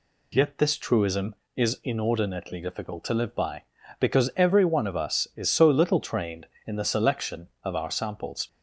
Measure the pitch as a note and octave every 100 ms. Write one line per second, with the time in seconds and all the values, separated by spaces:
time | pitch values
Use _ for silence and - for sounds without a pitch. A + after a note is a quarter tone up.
0 | _ _ _ B2 C#3+ - D3 - - A#2
1 | G2+ F#2+ G2+ - _ - A#2 A#2 C3 A2
2 | A2 A2+ G2+ F2+ - F2+ F2 - G2 E2+
3 | - A#2 A#2+ - E2 D2+ _ _ - -
4 | A#2+ C3+ B2+ - F3+ G3+ F3+ D#3 G#2+ E2
5 | D2+ - - - F#2+ - D#3+ C3+ F3 E3+
6 | - A2 E2+ E2 - _ - G#2 G#2 A2
7 | A#2 C3+ - D#2+ F2 _ F#2+ E2+ D#2+ -
8 | A2 G#2 C#2+ C#2+ - _